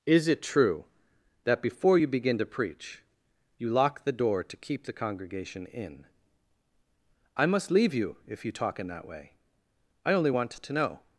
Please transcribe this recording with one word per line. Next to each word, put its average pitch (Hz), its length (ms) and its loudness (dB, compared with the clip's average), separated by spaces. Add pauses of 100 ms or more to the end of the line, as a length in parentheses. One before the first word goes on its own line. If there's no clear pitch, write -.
Is 160 220 6
it 156 140 2
true 95 440 2 (580)
that 120 180 2
before 185 380 4
you 156 100 4
begin 123 320 0
to 107 80 0
preach - 580 -8 (540)
you 117 120 -4
lock 135 360 2
the 143 80 0
door 110 300 0
to - 140 -12
keep - 280 -8
the 113 80 -8
congregation 95 760 -8
In?"" 76 380 -12 (1300)
I 135 120 2
must 190 240 -2
leave 196 220 4
you 107 240 -2 (100)
if - 180 -12
you 113 60 -4
talk 104 280 -6
in 95 80 -8
that 87 200 -12
way."" 76 260 -16 (720)
I 175 80 2
only 160 180 2
want 123 220 0
to - 220 -14
know." 139 280 -4 (180)